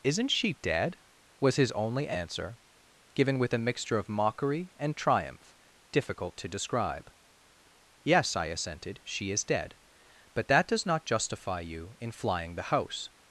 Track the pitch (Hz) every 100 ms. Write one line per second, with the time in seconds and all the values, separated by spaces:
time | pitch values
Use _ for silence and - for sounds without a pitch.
0 | 143 175 262 - 220 - 87 80 131 -
1 | - - - - 135 135 123 - 110 127
2 | 147 87 82 - 85 120 - - - -
3 | - - 135 135 123 120 117 123 - 113
4 | 101 107 107 - 143 151 180 - 147 151
5 | - 117 69 - - - - - - 143
6 | - 98 87 - 95 98 - 123 95 71
7 | - - - - - _ - - - -
8 | 139 170 - - 82 82 90 78 90 101
9 | - - 98 101 - 127 76 - - -
10 | - - - - - 139 185 226 185 160
11 | - 113 - 110 - 90 85 82 87 120
12 | 117 - 110 90 85 85 - 147 - -
13 | - - -